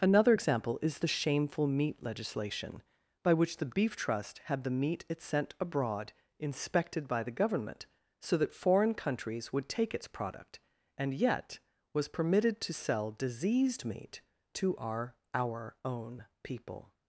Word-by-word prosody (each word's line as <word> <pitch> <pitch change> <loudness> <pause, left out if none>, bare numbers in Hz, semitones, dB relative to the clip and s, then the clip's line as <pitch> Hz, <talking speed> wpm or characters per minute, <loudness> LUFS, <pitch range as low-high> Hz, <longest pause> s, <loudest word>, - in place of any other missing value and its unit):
Another 205 +5 +9
example 115 - +3
is 160 -1 -1
the 170 - +1
shameful 145 0 +2
meat 145 +2 +1
legislation, 110 -2 -5 0.4
by 175 - +7
which 165 +1 +2
the 155 - -2
Beef 205 - +1
Trust 105 -2 -2
had 140 -4 -2
the 130 - -1
meat 140 +6 0
it 165 0 -4
sent 145 -2 -1
abroad 130 - -1 0.2
inspected 160 +2 -1
by 120 -3 0
the 125 - -5
government 205 - -1 0.3
so - - +1
that - - +1
foreign 200 +4 +5
countries 115 - -4
would 140 0 -1
take 225 -1 0
its - - -4
product - - -8 0.4
and 135 0 -1
yet 250 - +1 0.3
was 150 -1 0
permitted 205 +7 +3
to 170 - -2
sell 110 -6 -1
diseased 195 - +1
meat - - -8 0.3
to 190 -2 +1
our 115 +2 -4 0.2
our 115 -2 -2
own 120 -2 -6 0.2
people. 120 -3 -10
145 Hz, 150 wpm, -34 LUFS, 120-175 Hz, 0.4 s, Another